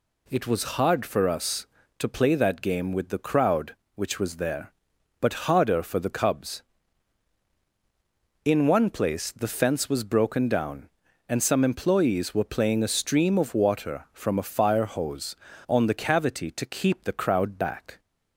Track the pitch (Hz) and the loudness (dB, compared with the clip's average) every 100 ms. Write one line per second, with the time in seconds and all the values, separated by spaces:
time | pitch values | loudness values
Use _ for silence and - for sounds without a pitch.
0 | _ _ _ 127 117 113 - - 147 170 | _ _ _ -6 0 -2 -2 0 2 2
1 | - 104 92 82 - - - _ _ _ | 0 0 2 0 -4 -6 -10 _ _ _
2 | 113 - 131 156 104 90 98 90 92 92 | -6 2 2 4 2 0 -2 -2 -2 -4
3 | 90 95 - 143 117 82 76 - _ - | -4 -8 0 2 2 2 -2 -16 _ -8
4 | 101 - 92 85 85 73 - _ _ _ | -6 -4 -4 -2 -4 -4 -10 _ _ _
5 | _ _ 120 - - 180 123 85 - 95 | _ _ -2 0 2 4 4 2 0 -2
6 | 90 - 110 76 - - _ _ _ _ | -2 0 0 0 -8 -14 _ _ _ _
7 | _ _ _ _ _ _ _ _ _ _ | _ _ _ _ _ _ _ _ _ _
8 | _ _ _ _ 151 156 143 202 220 - | _ _ _ _ 0 2 4 4 2 0
9 | 92 80 - - 110 - 123 143 - 135 | -2 -2 -8 -6 -6 0 0 2 -2 -2
10 | 104 113 110 131 127 104 76 71 - _ | 2 2 2 0 0 0 -2 -10 -16 _
11 | _ _ - 120 - 135 131 127 175 196 | _ _ -4 -2 2 2 2 0 0 2
12 | 151 92 90 107 104 - 110 110 107 - | 2 0 -2 -2 -2 0 2 2 0 -2
13 | - 147 175 196 147 110 101 104 87 71 | 0 2 2 2 0 2 2 2 -6 -10
14 | - - 110 98 95 - 104 107 110 - | -12 -6 -2 -2 -2 0 2 2 0 -4
15 | 78 71 - - - - - 123 113 107 | -6 -6 -10 -12 -20 -20 0 2 2 0
16 | - 160 147 - 82 - - - 190 185 | 0 0 0 -4 -8 -8 -10 -2 -2 0
17 | - - - 92 101 92 87 - - - | -4 -4 0 2 0 -2 -4 -4 -16 -20
18 | _ _ _ | _ _ _